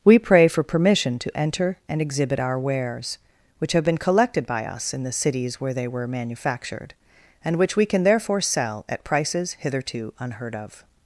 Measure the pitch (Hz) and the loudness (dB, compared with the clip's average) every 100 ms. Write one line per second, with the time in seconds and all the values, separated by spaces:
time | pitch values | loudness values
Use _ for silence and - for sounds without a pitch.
0 | 202 226 - 185 165 - 147 165 185 208 | 8 8 8 8 8 4 0 2 4 4
1 | 131 123 - - 151 151 180 190 - 156 | 0 -4 -6 -4 -4 -2 -4 -4 -6 -4
2 | 147 139 135 135 127 131 135 135 123 120 | -2 -2 -2 0 -2 -2 -2 -2 -4 -8
3 | 120 - _ _ _ _ 160 170 156 165 | -10 -12 _ _ _ _ 0 2 2 0
4 | - 190 247 - 120 117 110 101 - 135 | 2 2 2 0 -4 -6 -6 -8 -8 -6
5 | 127 - 151 131 123 - 135 127 123 123 | -6 -2 -2 -2 -6 -6 -6 -4 -6 -6
6 | 123 127 117 120 147 120 - - - - | -6 -6 -6 -4 -4 -4 -8 -12 -14 -20
7 | _ _ _ _ 160 165 185 - 208 196 | _ _ _ _ -4 0 2 2 2 2
8 | 180 220 - 202 - 156 117 107 - 120 | 4 2 0 -2 0 -2 -2 -6 -8 -8
9 | - 147 151 175 175 - 151 131 - 120 | -2 0 0 -4 -6 -6 -4 -4 -6 -8
10 | 110 _ 123 107 120 110 107 - _ _ | -10 _ -10 -8 -10 -10 -12 -18 _ _